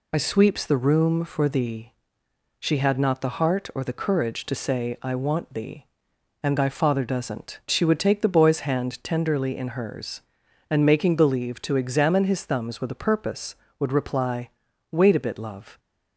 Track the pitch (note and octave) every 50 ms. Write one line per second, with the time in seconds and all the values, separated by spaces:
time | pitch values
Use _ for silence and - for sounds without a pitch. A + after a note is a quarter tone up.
0 | _ _ - D3+ - - - G3+ G3+ G#3 G3 - - - D3+ B2+ B2 C#3 D3+ D#3+
1 | D#3+ E3 E3 E3 E3 - - - D3 C#3+ C3+ C3+ B2 A#2 A2+ A2 A2+ - _ _
2 | _ _ _ _ _ _ _ _ _ _ _ _ - - D#3 C3+ C#3 C3+ C3+ B2+
3 | C#3 C3+ C3 - - B2+ - - D#3+ D#3+ F#3 G3 - - - C3+ C3 - A#2+ -
4 | - - G3 F3 B2 A#2 A2+ - - - C#3 - - - C3 B2 A#2+ A#2+ A#2+ _
5 | - B2+ B2+ B2+ C3 D3 D3+ E3+ - _ B2+ A2+ A2 - - - _ _ _ _
6 | _ _ _ _ _ _ _ _ - C#3+ C#3+ C3 C#3 C3+ - - D#3 D3+ C#3+ C3+
7 | B2+ A2+ C3+ B2+ B2 - A2 - - - - - _ - - - F3 D#3+ E3 D#3
8 | - G3 G#3 G3+ - G3+ F3 E3 D#3 D#3 D#3+ - - D3 C3 B2+ B2 B2+ - -
9 | _ - E3 E3 E3 D#3 D3+ C#3 C3+ C3 C3 - B2+ B2 A2+ B2+ A#2 G#2 - -
10 | - - - - _ _ _ _ _ _ _ _ _ _ D#3 D3+ D3 D3 D3+ D3+
11 | - F3 E3+ D3+ D#3+ C#3+ C3 B2 B2 A#2+ A#2+ - - - C#3+ C3+ B2+ B2+ A#2+ D3+
12 | C#3+ D#3 F3 G3 G3 F#3+ G3 - - - D3 B2 A2+ A#2 A#2 - - A#2 - _
13 | - G#3+ G#3+ G#3+ - A2 A2 - - - - _ _ _ _ _ C#3+ B2 C3 D3
14 | C3 - - C3+ B2+ B2+ B2 A#2+ B2 - _ _ _ _ _ _ _ _ - D#3+
15 | F#3 G3+ F3+ C#3+ - A#2 - - A2 A2 G2 F#2+ A#2 - - _ _ _ _ _
16 | _ _ _